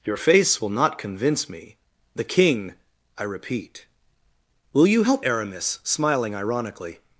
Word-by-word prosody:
"Your 105 -1 -4
face 190 +3 +5
will 105 - -4
not 100 - +1
convince 140 +9 -2
me; 80 - -17 0.4
the - - -4
king, 135 - +2 0.4
I - - -6
repeat." 100 -3 -8 0.9
"Will 150 +5 +6
you 220 +3 +4
help 265 +4 +2
Aramis, 105 -7 -2
smiling 135 -9 0
ironically. 105 -5 -6
120 Hz, 135 wpm, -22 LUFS, 100-155 Hz, 0.9 s, Will